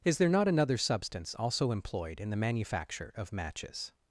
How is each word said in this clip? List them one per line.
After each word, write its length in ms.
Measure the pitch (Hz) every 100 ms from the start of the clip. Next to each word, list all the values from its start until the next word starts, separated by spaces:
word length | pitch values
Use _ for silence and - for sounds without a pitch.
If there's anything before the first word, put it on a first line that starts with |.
Is 140 | 175 156
there 120 | 175
not 180 | 190 202
another 300 | 160 143 123
substance 580 | - 110 - 90 85
also 360 | - 117 - 131
employed 480 | 104 - 95 82 80
in 120 | 104
the 40 |
manufacture 760 | 104 113 117 104 92 78 - -
of 160 | - 98
matches? 600 | 98 82 - - - - _ _